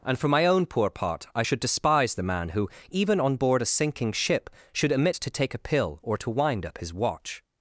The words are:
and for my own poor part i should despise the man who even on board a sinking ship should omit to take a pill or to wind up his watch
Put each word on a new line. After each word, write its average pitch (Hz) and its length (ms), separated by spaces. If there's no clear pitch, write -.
and 127 140
for 151 100
my 147 180
own 180 200
poor 107 240
part 85 460
i 117 80
should 117 180
despise 143 560
the 92 80
man 90 260
who 101 200
even 196 300
on 135 160
board 127 260
a 110 40
sinking 143 480
ship - 360
should 147 200
omit 147 240
to - 180
take - 240
a - 40
pill 95 440
or 107 160
to - 120
wind 117 360
up - 120
his 85 140
watch 95 500